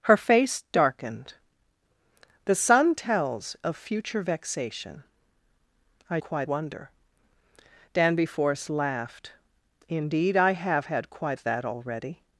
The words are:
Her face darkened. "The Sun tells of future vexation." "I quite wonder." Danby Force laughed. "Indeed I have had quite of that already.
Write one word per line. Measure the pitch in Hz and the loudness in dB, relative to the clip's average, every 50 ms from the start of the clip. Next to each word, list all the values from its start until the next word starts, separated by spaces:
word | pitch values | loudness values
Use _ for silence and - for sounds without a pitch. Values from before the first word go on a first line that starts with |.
| - | 8
Her | - 214 | 6 6
face | 202 - - 240 233 269 247 - - _ _ | 6 8 4 4 6 4 2 -4 -10 _ _
darkened. | - 180 151 131 131 - 135 113 110 113 131 - - _ _ _ _ _ _ _ _ _ _ _ _ _ _ _ _ _ _ _ _ _ _ | 2 4 4 4 2 -2 -10 -10 -10 -10 -14 -18 -20 _ _ _ _ _ _ _ _ _ _ _ _ _ _ _ _ _ _ _ _ _ _
"The | - 196 | -2 0
Sun | - - - 240 254 302 339 320 | 0 6 6 6 6 6 4 2
tells | - - 226 226 185 151 131 120 107 95 - - _ - | 0 -2 -2 0 0 0 -2 -4 -6 -8 -12 -14 _ -6
of | 165 160 | -8 -8
future | - - - 214 214 - - - 214 180 | -8 -8 -6 -6 -6 -6 -6 -6 -4 -4
vexation." | 175 170 156 - - - 160 127 110 - - - - - 147 - _ _ _ _ _ _ _ _ _ _ _ _ _ _ _ _ _ _ _ _ _ | -4 -6 -6 -6 -10 -8 -6 -8 -8 -8 -12 -14 -14 -16 -18 -20 _ _ _ _ _ _ _ _ _ _ _ _ _ _ _ _ _ _ _ _ _
"I | 175 160 | -4 -4
quite | - - 170 147 135 | -4 -4 -4 -4 -2
wonder." | 143 143 147 160 147 143 - - - _ _ _ _ _ _ _ _ _ _ _ _ _ - _ _ - - - _ _ | -2 -2 -4 -4 -6 -10 -14 -16 -20 _ _ _ _ _ _ _ _ _ _ _ _ _ -20 _ _ -20 -20 -20 _ _
Danby | 180 165 165 170 165 165 | 2 4 4 4 2 0
Force | 160 - - 143 143 143 - - - | -2 0 0 0 0 0 -2 -6 -6
laughed. | 151 151 143 143 135 120 117 123 - - - - - _ _ _ _ _ _ _ _ _ _ | -4 -2 -2 -2 -2 -4 -6 -8 -12 -20 -20 -20 -20 _ _ _ _ _ _ _ _ _ _
"Indeed | _ 165 160 151 151 160 156 170 190 190 | _ -6 -4 -4 -2 0 0 0 2 4
I | 190 180 190 | 4 4 4
have | 190 170 175 190 165 147 143 | 2 0 -2 0 0 0 0
had | - 160 135 - _ | 0 -4 -4 -4 _
quite | - - 165 151 | -12 -8 -6 -6
of | 135 - | -6 -4
that | - 117 113 120 123 | -2 -2 -2 -2 -2
already. | 117 120 120 120 123 117 113 - - 175 _ _ _ _ | -6 -6 -6 -8 -8 -8 -6 -8 -10 -12 _ _ _ _